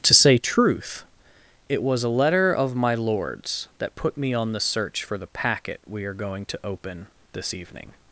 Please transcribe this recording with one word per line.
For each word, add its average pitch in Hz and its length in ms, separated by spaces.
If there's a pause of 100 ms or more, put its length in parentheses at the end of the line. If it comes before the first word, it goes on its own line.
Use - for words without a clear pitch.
To - 100
say 135 240
truth, - 640 (640)
it 113 140
was 127 200
a 120 60
letter 160 440
of 131 240
my 120 200
lord's 101 720 (120)
that - 160
put - 220
me 135 160
on 113 200
the 104 80
search - 420
for 104 160
the 92 100
packet - 520 (100)
we 104 160
are 101 80
going 101 320
to - 180
open 95 440 (260)
this - 200
evening. - 380 (200)